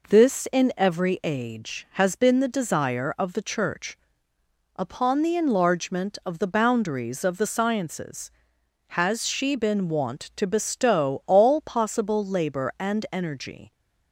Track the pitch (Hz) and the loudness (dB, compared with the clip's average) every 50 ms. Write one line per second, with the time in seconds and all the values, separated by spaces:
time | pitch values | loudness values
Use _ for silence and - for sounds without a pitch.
0 | _ - 202 214 233 269 - - - - - 262 262 247 - - 196 190 165 170 | _ 6 8 8 8 8 4 -4 -8 -2 2 2 2 2 2 2 2 2 2 0
1 | 180 185 185 - - 170 147 131 120 117 113 110 113 - - - - _ _ - | 0 -2 -2 -2 -4 -4 -4 -4 -6 -8 -10 -12 -12 -12 -12 -14 -14 _ _ 0
2 | 190 196 - _ 254 254 247 254 269 262 - 277 247 - 190 156 143 127 123 123 | 2 2 2 _ 4 4 4 4 0 0 -2 -4 -2 0 0 0 0 0 -2 -2
3 | 127 156 - - 190 180 180 220 - - - - 202 156 98 - - - - _ | -4 -4 -2 -4 -4 -4 -4 -8 -8 -6 -4 -2 -2 -2 -4 -8 -12 -16 -16 _
4 | _ _ _ _ _ _ _ _ _ _ _ _ _ _ _ - 190 _ - - | _ _ _ _ _ _ _ _ _ _ _ _ _ _ _ -8 -8 _ -4 -2
5 | 254 254 262 285 311 330 339 349 330 285 220 185 175 175 180 170 - - 190 180 | 0 2 2 2 0 0 0 0 0 2 2 4 4 4 2 0 -2 -6 -4 -4
6 | 185 202 - - _ 185 170 - 208 185 175 214 226 240 247 240 214 170 139 127 | -4 -6 -8 -8 _ -8 -4 -4 -4 -2 0 2 2 4 2 2 0 -2 -4 -4
7 | 120 117 127 - - 185 175 185 214 - - - 226 233 226 214 175 147 - - | -4 -6 -6 -2 -2 -2 0 0 -4 -2 0 0 0 0 0 -2 -4 -6 -8 -12
8 | - - - - - - _ _ _ _ _ _ _ _ _ _ _ _ - - | -14 -14 -14 -16 -16 -16 _ _ _ _ _ _ _ _ _ _ _ _ -2 0
9 | 175 190 226 233 - - - - 269 269 285 226 220 214 208 202 190 165 156 151 | 0 0 0 -2 -4 -4 -4 -2 -2 -2 -2 0 0 0 0 0 0 0 -2 -2
10 | 135 117 127 - - - _ - 214 185 190 214 - - - _ - 247 208 165 | -2 -4 -6 -10 -14 -16 _ -6 -4 -2 0 -2 -2 -4 -2 _ 2 4 4 4
11 | 143 135 135 131 _ - 190 196 214 247 294 311 _ - - 240 220 202 - 247 | 2 0 -2 -4 _ 6 6 8 8 8 4 2 _ -4 -2 -2 -2 -2 -2 -4
12 | 220 190 214 214 208 190 190 180 165 151 139 139 131 - - - 190 196 208 220 | -2 -2 -2 -2 -2 -2 -2 -2 -2 -2 -2 -4 -4 -6 -6 -6 -4 -4 -2 -4
13 | 208 - - 185 180 160 143 127 - - - - - 104 _ _ _ _ _ _ | -4 -4 -6 -6 -4 -6 -6 -8 -10 -14 -14 -16 -20 -20 _ _ _ _ _ _
14 | _ _ | _ _